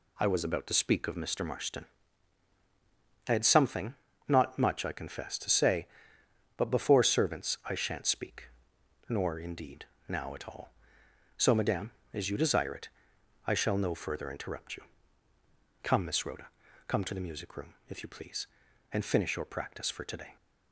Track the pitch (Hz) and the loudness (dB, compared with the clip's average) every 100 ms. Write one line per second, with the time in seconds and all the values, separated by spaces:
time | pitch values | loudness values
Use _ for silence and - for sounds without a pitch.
0 | _ - 104 90 85 82 - - - 107 | _ -2 2 2 0 -2 0 -2 2 0
1 | - 85 78 - 82 - - - - _ | 0 -4 -6 -4 -4 -4 -6 -8 -12 _
2 | _ _ _ _ _ _ _ _ _ _ | _ _ _ _ _ _ _ _ _ _
3 | _ _ - 113 107 156 131 - 104 - | _ _ 0 2 6 6 6 0 -6 -10
4 | _ _ - 139 - - 113 - 82 - | _ _ 4 4 4 2 0 0 -6 -6
5 | 82 - - - - - 135 90 - - | -8 -8 -8 -8 0 4 4 2 -2 -20
6 | - - _ _ _ - 120 123 - 135 | -20 -20 _ _ _ -4 0 2 6 8
7 | 117 - 95 80 - - - 95 - 78 | 8 4 0 -2 -6 -6 -4 -4 -4 -2
8 | - - - - - - _ _ _ _ | -2 -4 -6 -12 -20 -20 _ _ _ _
9 | - 110 90 82 85 82 73 67 - _ | -2 2 2 0 -6 -8 -10 -12 -18 _
10 | - 87 67 71 - - - _ - - | -6 -4 -4 -8 -10 -12 -16 _ -20 -20
11 | - _ _ - - 110 107 87 113 _ | -20 _ _ 0 4 6 4 0 -4 _
12 | _ 104 98 101 - 90 69 73 - _ | _ -6 -2 0 2 2 0 -6 -12 _
13 | _ _ _ _ - 104 - 101 95 82 | _ _ _ _ -2 0 2 2 0 -2
14 | - 76 71 69 - 82 - - - _ | -4 -4 -4 -6 -8 -8 -10 -14 -14 _
15 | _ _ _ _ _ _ _ _ - 117 | _ _ _ _ _ _ _ _ 0 2
16 | 85 - - 65 - _ - - - 107 | 2 -2 -4 -8 -14 _ -20 -20 -2 -2
17 | 95 95 90 76 - - 76 - _ - | 0 -4 -6 -8 -8 -10 -10 -16 _ -12
18 | - - - - - _ _ _ _ 107 | -12 -12 -10 -10 -10 _ _ _ _ -4
19 | - 120 87 92 - - - - - - | 4 2 4 -2 -4 -6 -6 -6 -8 -6
20 | 71 80 76 - _ _ _ | -10 -10 -12 -18 _ _ _